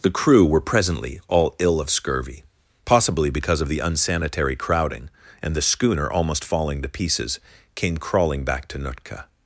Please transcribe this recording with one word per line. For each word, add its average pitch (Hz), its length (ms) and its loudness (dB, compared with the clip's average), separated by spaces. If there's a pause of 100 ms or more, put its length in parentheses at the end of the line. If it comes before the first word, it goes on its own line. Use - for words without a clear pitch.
The 190 80 4
crew 127 360 6
were 78 140 4
presently 82 640 -2
all 85 320 2
ill 85 200 2
of 73 120 -4
scurvy, 65 520 -4 (420)
possibly 85 440 4
because 78 320 0
of 76 60 -2
the 73 140 -2
unsanitary 80 720 -2
crowding, 73 560 -2 (320)
and 80 120 -2
the 78 60 -2
schooner, 85 500 0
almost 80 320 -2
falling 76 380 -2
to 69 80 -8
pieces, - 500 -4 (360)
came 85 240 -4
crawling 76 440 0
back 67 260 -6
to 69 100 -10
Nootka. - 460 -12 (200)